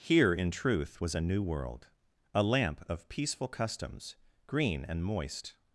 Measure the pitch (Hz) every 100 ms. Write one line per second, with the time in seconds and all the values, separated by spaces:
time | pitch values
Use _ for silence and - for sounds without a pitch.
0 | - 170 110 85 87 - 135 92 71 -
1 | 85 85 85 98 95 76 64 60 - _
2 | _ _ _ 104 104 131 95 73 - 87
3 | - - 147 - 127 - 113 - - 107
4 | - - - _ - 139 135 73 71 85
5 | 90 104 69 - - - _